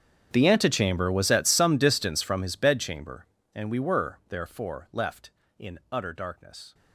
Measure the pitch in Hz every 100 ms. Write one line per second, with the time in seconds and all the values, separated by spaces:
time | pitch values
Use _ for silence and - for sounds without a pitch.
0 | _ _ _ 123 156 220 180 - 98 87
1 | 90 95 98 113 - - 170 139 143 -
2 | 98 76 - 95 92 - 139 135 - 76
3 | 71 64 _ _ _ 110 107 120 143 170
4 | 78 - _ 90 85 - 101 67 - 113
5 | 98 - - _ _ _ 101 90 _ 127
6 | 95 82 92 85 - - - _ _